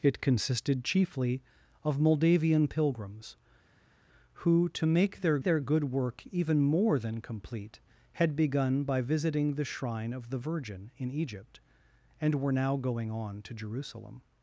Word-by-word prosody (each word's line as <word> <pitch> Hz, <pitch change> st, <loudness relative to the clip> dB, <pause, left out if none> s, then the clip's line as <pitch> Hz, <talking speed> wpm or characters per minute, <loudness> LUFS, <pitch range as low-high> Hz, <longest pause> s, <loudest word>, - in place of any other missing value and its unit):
It 140 Hz, -2 st, +3 dB
consisted 130 Hz, 0 st, +1 dB
chiefly 130 Hz, -8 st, +1 dB, 0.4 s
of 150 Hz, -2 st, 0 dB
Moldavian 160 Hz, 0 st, +5 dB
pilgrims, 115 Hz, -9 st, -3 dB, 1.0 s
who 170 Hz, +1 st, +3 dB
to 160 Hz, -, -1 dB
make 185 Hz, +5 st, +3 dB
their 155 Hz, -5 st, +3 dB
their 165 Hz, -4 st, +3 dB
good 150 Hz, +2 st, +1 dB
work 130 Hz, -2 st, -3 dB
even 160 Hz, -4 st, +1 dB
more 155 Hz, +3 st, +4 dB
than 115 Hz, 0 st, -5 dB
complete 110 Hz, -1 st, -10 dB, 0.3 s
had 160 Hz, -4 st, +1 dB
begun 140 Hz, -3 st, +2 dB
by 135 Hz, -2 st, 0 dB
visiting 150 Hz, +1 st, 0 dB
the 150 Hz, 0 st, -2 dB
shrine 115 Hz, -3 st, -5 dB
of 125 Hz, -1 st, -10 dB
the 130 Hz, -, -3 dB
Virgin 120 Hz, -, -6 dB
in 125 Hz, -2 st, -5 dB
Egypt, 130 Hz, -10 st, -7 dB, 0.6 s
and 150 Hz, -1 st, +2 dB
were 140 Hz, -1 st, 0 dB
now 135 Hz, +1 st, +1 dB
going 120 Hz, -4 st, -3 dB
on 105 Hz, -2 st, -7 dB
to -, -, -12 dB
Jerusalem. 115 Hz, +1 st, -9 dB
135 Hz, 145 wpm, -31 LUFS, 120-155 Hz, 1.0 s, Moldavian